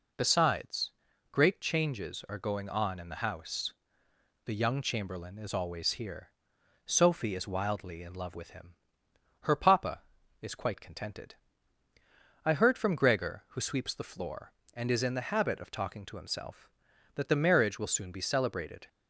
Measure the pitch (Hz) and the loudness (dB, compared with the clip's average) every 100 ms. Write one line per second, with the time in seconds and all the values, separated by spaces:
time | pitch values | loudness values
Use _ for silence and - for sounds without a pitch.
0 | _ - 123 - 160 95 - - - _ | _ -2 2 6 4 2 -4 -8 -8 _
1 | _ _ _ - 156 - - 160 156 113 | _ _ _ 4 4 4 -2 0 -2 -2
2 | 82 - - 101 107 101 98 107 104 90 | -6 -8 -8 -4 -2 -2 -2 -2 -2 -4
3 | 87 - 110 85 - - - - _ _ | -8 -4 -4 -4 -8 -8 -8 -10 _ _
4 | _ _ _ _ - 107 113 135 131 113 | _ _ _ _ -8 0 0 0 -2 -2
5 | 98 92 87 101 107 98 90 87 80 - | -4 -6 -8 -10 -4 -2 -2 -2 -2 -2
6 | 107 80 - _ _ _ _ _ - - | -6 -8 -12 _ _ _ _ _ -2 4
7 | 175 170 110 92 - 92 101 104 92 85 | 4 4 -2 -2 -4 -2 0 -2 -4 -10
8 | 87 90 90 87 85 85 85 - _ _ | -10 -8 -8 -8 -12 -14 -18 -20 _ _
9 | _ _ _ _ - - - 190 90 - | _ _ _ _ 2 6 8 8 4 -4
10 | _ _ _ _ 113 - 120 101 - 85 | _ _ _ _ -10 -4 -4 -4 -12 -8
11 | 107 - 104 - _ _ _ _ _ _ | -8 -8 -14 -18 _ _ _ _ _ _
12 | _ _ _ _ 156 147 233 247 208 165 | _ _ _ _ 0 6 4 4 0 4
13 | 131 107 85 85 _ - - 135 - - | 6 6 0 -8 _ -6 -2 -2 -4 -8
14 | - - 87 67 - _ _ 120 120 120 | -10 -6 -6 -6 -12 _ _ -6 0 2
15 | 123 127 120 220 156 - - - 98 107 | 2 -2 -2 0 0 -2 -6 -4 -4 -4
16 | 101 92 82 - - - - _ _ _ | -12 -12 -8 -6 -8 -14 -20 _ _ _
17 | _ - 139 147 165 170 104 - 104 - | _ -8 0 2 6 6 4 0 -2 -2
18 | 95 92 - 135 127 95 78 - - _ | -4 -6 -2 0 0 -2 -6 -12 -18 _